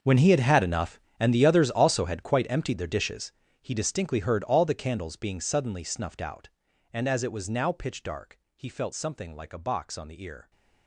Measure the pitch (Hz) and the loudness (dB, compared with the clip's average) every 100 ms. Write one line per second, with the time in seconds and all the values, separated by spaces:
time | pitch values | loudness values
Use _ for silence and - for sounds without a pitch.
0 | 135 131 175 170 123 147 90 85 85 - | 6 6 8 6 6 4 4 0 -2 -8
1 | _ _ 117 120 143 170 135 - 156 - | _ _ 2 6 6 6 4 4 4 4
2 | 87 85 - 139 - 131 - 113 87 104 | -2 -4 0 0 0 -2 -2 -4 -2 -2
3 | - 104 - _ _ _ - 117 104 - | -4 -8 -12 _ _ _ -6 -4 -2 -4
4 | 185 120 123 107 - 139 170 - 131 113 | -2 -2 0 -2 2 2 2 -2 -4 -4
5 | 82 - 104 92 - 147 123 92 82 - | -6 -8 -8 -6 -4 -4 -4 -8 -8 -8
6 | 92 - 78 - - _ _ _ _ 117 | -8 -8 -10 -10 -20 _ _ _ _ -4
7 | 127 127 120 110 92 117 151 170 135 - | -2 -2 -2 -6 -4 -2 -2 -4 -8 -10
8 | - 73 - _ _ _ 123 - 113 - | -12 -12 -14 _ _ _ -14 -8 -8 -6
9 | 156 147 87 76 78 87 90 107 - - | -8 -8 -12 -12 -14 -10 -6 -6 -6 -14
10 | 78 80 92 69 - _ _ _ | -14 -12 -14 -14 -20 _ _ _